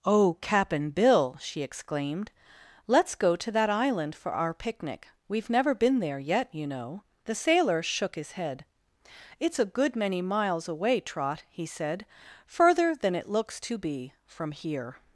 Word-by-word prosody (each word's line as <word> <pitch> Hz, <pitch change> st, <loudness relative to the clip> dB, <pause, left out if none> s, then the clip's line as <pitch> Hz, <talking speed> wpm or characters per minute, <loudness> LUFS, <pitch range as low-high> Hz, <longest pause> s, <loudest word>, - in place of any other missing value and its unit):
"Oh, 195 Hz, -3 st, +5 dB
Cap'n 170 Hz, -8 st, +1 dB
Bill!" 180 Hz, -, +5 dB
she 155 Hz, -, -6 dB
exclaimed, 145 Hz, -, -5 dB, 0.6 s
"let's 325 Hz, -, +5 dB
go 175 Hz, -3 st, +3 dB
to 230 Hz, +7 st, -6 dB
that 220 Hz, -1 st, +3 dB
island 210 Hz, -, 0 dB
for -, -, -7 dB
our 165 Hz, 0 st, -1 dB
picnic. 225 Hz, +5 st, -8 dB, 0.2 s
We've 215 Hz, +3 st, -4 dB
never 260 Hz, +4 st, +3 dB
been 250 Hz, +2 st, +4 dB
there 145 Hz, -9 st, -3 dB
yet, 175 Hz, -, 0 dB
you 155 Hz, -1 st, -6 dB
know." 145 Hz, -, -8 dB, 0.2 s
The 225 Hz, -, -3 dB
sailor 320 Hz, -, +4 dB
shook 195 Hz, +2 st, -1 dB
his 155 Hz, -3 st, -9 dB
head. 150 Hz, -5 st, -7 dB, 0.7 s
"It's 330 Hz, -3 st, -1 dB
a 240 Hz, -, +5 dB
good 250 Hz, +7 st, 0 dB
many 195 Hz, -5 st, -1 dB
miles 185 Hz, -3 st, -1 dB
away, 200 Hz, +8 st, +1 dB
Trot," 145 Hz, -2 st, -5 dB
he 170 Hz, -, -8 dB
said; 160 Hz, +5 st, -5 dB, 0.4 s
"further 340 Hz, -1 st, +5 dB
than 200 Hz, -10 st, 0 dB
it 170 Hz, -, -5 dB
looks 220 Hz, +2 st, -2 dB
to 235 Hz, -, -5 dB
be, 145 Hz, -, -7 dB
from 160 Hz, -2 st, -8 dB
here." 140 Hz, -5 st, -7 dB
190 Hz, 165 wpm, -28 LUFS, 155-230 Hz, 0.7 s, Oh